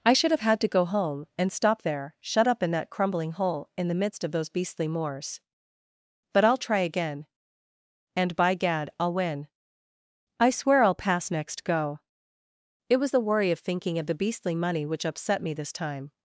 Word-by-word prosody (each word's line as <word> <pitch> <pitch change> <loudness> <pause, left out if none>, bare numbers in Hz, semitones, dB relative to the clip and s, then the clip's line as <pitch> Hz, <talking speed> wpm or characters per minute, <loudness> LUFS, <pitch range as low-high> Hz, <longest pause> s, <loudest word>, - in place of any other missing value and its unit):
I 235 +2 +7
should 325 +5 +5
have 315 - +3
had 220 0 +3
to 220 - +3
go 185 -3 +3
home 165 -7 -2
and 185 +2 0
stop 220 +2 +2
there, 145 -2 -4
shut 225 +2 +3
up 245 -5 +2
in 180 - +1
that 165 -2 -2
crumbling 175 -5 -1
hole 175 -5 -2
in 180 -1 -2
the 170 - -1
midst 195 +1 -2
of 165 - -3
those 160 -2 -2
beastly 175 -2 -3
moors. 155 -3 -5 0.9
But 200 +1 +5
I'll 240 +4 +6
try 215 -5 0
again 160 -4 -2 0.9
and, 180 -2 0
by 180 +1 +4
gad! 165 -5 -1
I'll 175 +1 0
win. 155 -6 -2 0.9
I 235 +2 +7
swear 275 +1 +4
I'll 195 -5 +5
pass 180 -4 0
next 155 -3 -5
'go.' 150 -4 -1 0.9
It 250 - +7
was 275 0 0
the 260 - +4
worry 210 -5 +2
of 165 - -2
thinking 180 -2 -3
of 160 - -4
the 170 - -1
beastly 195 -1 -2
money 170 -3 -1
which 160 0 -4
upset 180 +5 -2
me 160 - -3
this 150 -1 -7
time." 145 -4 -6
175 Hz, 195 wpm, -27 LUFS, 160-205 Hz, 0.9 s, I